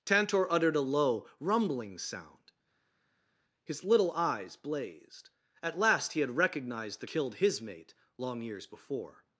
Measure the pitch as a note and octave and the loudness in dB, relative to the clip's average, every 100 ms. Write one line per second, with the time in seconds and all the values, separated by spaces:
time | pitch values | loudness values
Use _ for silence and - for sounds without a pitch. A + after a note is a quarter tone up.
0 | - G3+ G#3 G3 F#3 E3 D#3+ D3+ C3+ C#3+ | 4 4 4 2 4 4 4 2 2 2
1 | C#3+ A2 - _ D#3 A3+ G#3 C3 G#2+ F2+ | 4 2 -4 _ 0 2 2 -2 -6 -10
2 | - G2 D#2+ - _ _ _ _ _ _ | -10 -10 -12 -20 _ _ _ _ _ _
3 | _ _ _ _ _ _ - D3 F#3 A3 | _ _ _ _ _ _ -12 -8 2 4
4 | F3+ D#3+ E3 A2+ F#2 - C#3+ D3 A2 D#2+ | 4 2 0 -2 -6 -12 -6 -6 -6 -10
5 | - - - _ _ _ E3 D#3+ A3 E3+ | -20 -20 -20 _ _ _ -6 2 2 4
6 | - D#3 C3+ B2 F3+ D#3 B2 A#2 A2 - | 0 0 0 2 0 0 -6 -6 -8 -10
7 | B2 D#3+ C3+ A2+ G3 B2+ A2 E2+ D#2+ _ | -6 -2 -4 2 0 0 -8 -12 -18 _
8 | _ - B2+ A#2+ A2+ G2 - - - C3+ | _ -8 -6 -4 -6 -8 -12 -20 -8 -6
9 | E2 - _ | -6 -14 _